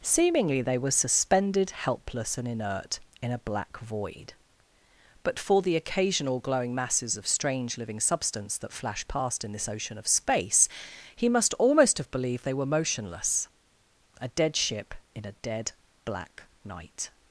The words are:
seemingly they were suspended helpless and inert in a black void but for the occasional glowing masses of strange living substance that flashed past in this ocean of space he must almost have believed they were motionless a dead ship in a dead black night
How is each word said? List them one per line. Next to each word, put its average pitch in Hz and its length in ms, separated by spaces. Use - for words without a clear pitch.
seemingly 240 600
they 127 160
were 139 120
suspended 196 800
helpless - 680
and 123 100
inert 104 520
in 120 100
a 120 100
black - 360
void 107 560
but 175 140
for 196 240
the 180 140
occasional 160 640
glowing 123 340
masses 123 440
of 101 100
strange 131 500
living 110 220
substance - 580
that - 160
flashed - 340
past 131 360
in 104 80
this 104 180
ocean 107 300
of - 80
space - 600
he 240 140
must 240 260
almost 277 440
have 139 100
believed 127 360
they 135 80
were 135 120
motionless 135 840
a 127 60
dead 160 260
ship - 380
in 107 100
a 101 60
dead 110 300
black 95 380
night 87 480